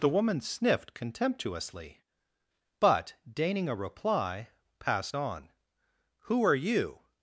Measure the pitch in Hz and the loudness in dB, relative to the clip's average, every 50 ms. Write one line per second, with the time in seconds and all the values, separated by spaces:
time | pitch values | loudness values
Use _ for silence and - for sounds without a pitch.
0 | - 143 151 196 226 226 202 123 - - - - 233 247 165 - - - _ - | 4 4 4 4 2 2 0 -2 -4 -8 -6 0 2 2 2 0 -2 -12 _ -8
1 | 120 120 113 - 240 262 254 - - 107 87 82 - - - 87 80 73 - _ | -8 -8 -4 -2 -2 -2 -2 -2 -6 -6 -6 -6 -8 -10 -12 -14 -14 -14 -16 _
2 | _ _ _ _ _ _ _ _ _ _ _ _ _ _ _ _ 214 190 123 82 | _ _ _ _ _ _ _ _ _ _ _ _ _ _ _ _ 4 6 6 4
3 | 85 - - _ _ - 110 - 156 175 202 202 185 156 120 98 98 92 _ - | 0 -8 -18 _ _ -12 -4 -4 -2 -2 -2 -2 -2 -2 -2 -4 -4 -8 _ -6
4 | - 214 220 156 101 92 90 101 117 - _ _ _ _ _ _ - - 113 98 | -2 0 0 0 0 -2 -6 -8 -10 -14 _ _ _ _ _ _ -2 0 0 0
5 | 98 - - 139 143 123 92 78 69 - _ _ _ _ _ _ _ _ _ _ | -2 -4 -6 -4 -4 -4 -6 -8 -12 -18 _ _ _ _ _ _ _ _ _ _
6 | _ _ _ _ _ - 220 247 226 185 147 131 143 208 240 190 - - - - | _ _ _ _ _ -2 0 4 4 4 4 4 2 0 0 0 0 -2 -6 -14
7 | _ _ _ _ | _ _ _ _